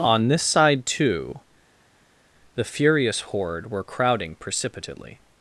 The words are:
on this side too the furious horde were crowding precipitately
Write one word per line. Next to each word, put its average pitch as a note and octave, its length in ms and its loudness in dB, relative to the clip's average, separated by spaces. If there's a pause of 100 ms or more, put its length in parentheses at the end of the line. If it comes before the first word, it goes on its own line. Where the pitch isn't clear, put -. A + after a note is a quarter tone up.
on A2+ 280 4
this D#3 120 2
side D3 460 4
too E2+ 540 -2 (1160)
the A#2 80 -2
furious C#3+ 560 2 (120)
horde F2+ 380 -4
were G2 140 -6
crowding A2 560 0
precipitately - 800 -10 (200)